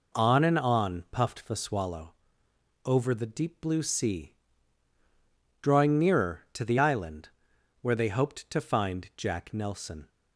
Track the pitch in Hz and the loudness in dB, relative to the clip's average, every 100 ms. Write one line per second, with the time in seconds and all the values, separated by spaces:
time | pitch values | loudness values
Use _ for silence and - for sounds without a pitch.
0 | _ - 113 131 165 165 131 117 101 87 | _ 0 2 4 4 2 2 2 0 -6
1 | - - 117 - - 110 - 104 92 82 | -8 -2 -2 -2 -8 -8 -4 -4 -4 -6
2 | 80 _ _ _ _ _ _ _ - 131 | -12 _ _ _ _ _ _ _ 0 0
3 | 120 113 117 - 165 _ 160 160 151 - | 2 -2 -4 -4 -6 _ -2 -2 -2 -2
4 | 120 90 76 _ _ _ _ _ _ _ | -2 -2 -8 _ _ _ _ _ _ _
5 | _ _ _ _ _ _ 143 143 147 147 | _ _ _ _ _ _ 4 4 6 4
6 | 170 170 90 85 _ - 113 120 151 123 | 4 4 2 -4 _ -8 0 2 4 2
7 | 82 78 - _ _ _ _ _ 123 117 | -4 -12 -18 _ _ _ _ _ -2 0
8 | 113 101 143 - - 156 - 117 98 92 | 0 0 -2 -4 -6 -6 0 0 0 -4
9 | - - 107 87 - 107 104 95 - 80 | -8 -6 -4 -4 -6 -6 -6 -6 -12 -14
10 | 69 _ _ | -16 _ _